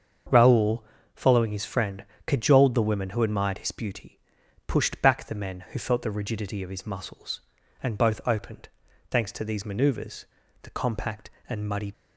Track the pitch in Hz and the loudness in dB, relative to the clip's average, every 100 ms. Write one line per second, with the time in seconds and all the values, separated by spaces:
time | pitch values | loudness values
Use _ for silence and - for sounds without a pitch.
0 | _ _ - 123 127 120 107 113 - _ | _ _ 2 6 8 6 4 -2 -8 _
1 | _ - 135 123 110 104 - - 104 98 | _ 0 4 4 2 -4 -2 -2 -2 -4
2 | - _ - 131 - 135 139 120 107 101 | -16 _ -4 -2 6 6 6 4 0 0
3 | 95 120 110 104 98 95 - - 107 95 | -2 -2 0 0 -2 -4 -10 -8 -8 -8
4 | - _ _ _ _ _ - 151 - - | -16 _ _ _ _ _ -2 0 0 2
5 | 139 127 - 104 95 92 - 117 - 123 | 0 0 -8 -6 -6 -8 -8 -8 -2 -2
6 | 110 104 101 107 101 104 92 95 - 98 | -2 -4 -4 -4 -4 -6 -6 -8 -8 -8
7 | - - - - _ _ _ _ 127 104 | -10 -16 -14 -14 _ _ _ _ -6 2
8 | 113 110 - 107 - - - _ _ _ | 2 2 -2 -2 -4 -16 -18 _ _ _
9 | _ 123 107 - 107 107 101 101 143 107 | _ -2 -2 -6 -4 -4 -4 0 0 0
10 | 107 - - _ _ _ - - 127 107 | -8 -14 -20 _ _ _ -12 -4 -4 -2
11 | - 104 - _ - 107 104 101 101 - | -6 -8 -16 _ -8 -6 -2 -4 -4 -10
12 | _ | _